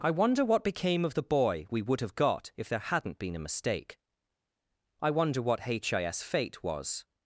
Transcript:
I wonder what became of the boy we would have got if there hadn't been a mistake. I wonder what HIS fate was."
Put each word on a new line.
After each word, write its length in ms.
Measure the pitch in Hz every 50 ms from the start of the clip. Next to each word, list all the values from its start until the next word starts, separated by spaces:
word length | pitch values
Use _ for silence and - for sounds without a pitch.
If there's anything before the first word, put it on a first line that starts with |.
| -
I 60 | 160
wonder 340 | 165 165 214 240 254 262 277
what 200 | 220 226 - -
became 420 | 202 185 - - 180 175 175 170
of 80 | 160
the 100 | - 160
boy 440 | 131 _ 151 139 127 107 90 80 78 -
we 120 | 117 113
would 180 | 101 113 131 127
have 160 | 123 98 -
got 360 | - 147 135 95 - - - _
if 140 | - 110 -
there 100 | 120 107
hadn't 380 | - - 180 160 - - 73
been 180 | _ 101 92 85
a 100 | 80 78
mistake. 520 | 76 - - - 123 104 80 - - - _ _ _ _ _ _ _ _ _ _ _ _ _ _ _ _ _ _ _ _ _
I 80 | 156 151
wonder 320 | 147 160 165 156 135 131
what 200 | 117 120 117 -
HIS 600 | - 123 117 107 - - - 95 87 85 - -
fate 440 | - - - 160 120 - - - -
was." 420 | 87 78 73 69 - - - - _ _ _ _